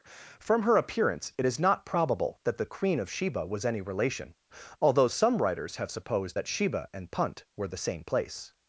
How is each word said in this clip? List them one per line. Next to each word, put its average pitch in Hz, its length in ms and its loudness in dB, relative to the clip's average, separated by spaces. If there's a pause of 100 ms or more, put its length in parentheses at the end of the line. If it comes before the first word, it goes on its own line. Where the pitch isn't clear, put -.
(380)
From - 240 2
her 220 140 6
appearance 139 600 0
it 131 80 0
is 127 160 2
not 190 260 2
probable 127 600 0
that 117 120 0
the 107 80 -2
Queen 185 340 -2
of 95 120 -6
Sheba 117 340 -4
was 101 200 -4
any 113 160 -2
relation, 98 540 -2 (460)
although 135 260 6
some 214 340 2
writers 87 360 -2
have 110 140 -4
supposed 98 460 -4
that 95 140 -4
Sheba 131 460 -2
and 92 180 -10
Punt - 340 -2 (120)
were 101 100 -4
the 90 100 -8
same 85 280 -4
place. - 500 -4 (140)